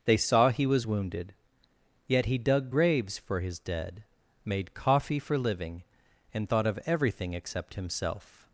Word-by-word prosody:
They 110 -1 +6
saw 115 +3 +6
he 135 +3 0
was 135 -3 +2
wounded, 100 -3 -4 0.7
yet 130 -1 +3
he 130 +3 +1
dug 135 +1 +1
graves 135 - +2
for 95 - -4
his 90 -1 -6
dead, 90 +3 -7 0.4
made 95 -3 -4
coffee 140 +2 +2
for 145 +1 -1
living, 90 -9 -3 0.5
and 110 -1 -3
thought 110 0 +2
of 110 - -1
everything 125 - 0
except 90 0 -7
himself. 90 -4 -5
110 Hz, 155 wpm, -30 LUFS, 90-130 Hz, 0.7 s, They